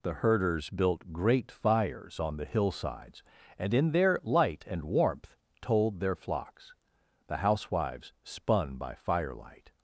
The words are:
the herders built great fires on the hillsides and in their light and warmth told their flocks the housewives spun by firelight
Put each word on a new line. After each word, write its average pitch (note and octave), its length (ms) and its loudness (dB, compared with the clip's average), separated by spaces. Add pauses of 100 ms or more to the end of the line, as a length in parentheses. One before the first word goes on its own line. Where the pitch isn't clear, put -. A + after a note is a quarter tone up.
the E2+ 120 -2
herders F#2 540 2
built F2+ 440 0
great A2 380 2
fires G#2+ 680 0
on D#2 180 -2
the D2+ 80 -4
hillsides - 760 -4 (360)
and G2 140 -2
in D3 180 4
their F3+ 320 2
light A2+ 440 0
and F2 160 -4
warmth F#2 540 0 (240)
told G#2+ 380 0
their F#2+ 160 0
flocks - 580 -6 (540)
the D#2+ 100 -4
housewives E2 720 -2 (120)
spun D#2 540 -2
by C2 180 -8
firelight C2 760 -4 (120)